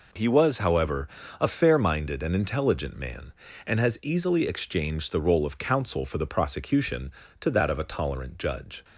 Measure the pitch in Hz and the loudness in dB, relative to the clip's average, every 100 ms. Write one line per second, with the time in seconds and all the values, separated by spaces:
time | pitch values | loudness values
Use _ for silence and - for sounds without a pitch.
0 | - - 117 135 160 131 92 85 80 69 | -16 -2 4 6 6 2 2 2 2 -2
1 | 69 - - - - - 165 156 92 78 | -6 -12 -18 -2 -2 4 4 6 2 0
2 | 73 69 80 95 101 127 139 - 71 - | -2 -4 0 0 0 0 2 0 -2 -8
3 | 64 58 - _ - - - 113 123 - | -10 -10 -16 _ -20 -14 -2 2 2 0
4 | 143 175 180 175 104 - - 87 76 78 | -2 0 2 2 0 -4 -4 -2 -2 -4
5 | - 82 80 85 73 - - 135 131 69 | -2 0 4 4 2 -6 -2 0 0 -4
6 | 65 - 76 - 71 - - 139 - 62 | -4 -4 -2 -2 0 -2 0 0 2 -6
7 | 67 - - _ 160 117 76 71 76 - | -8 -14 -20 _ 0 2 2 0 -4 -2
8 | 73 67 64 60 73 64 - - - | -2 -4 -8 -6 -4 -4 -10 -14 -14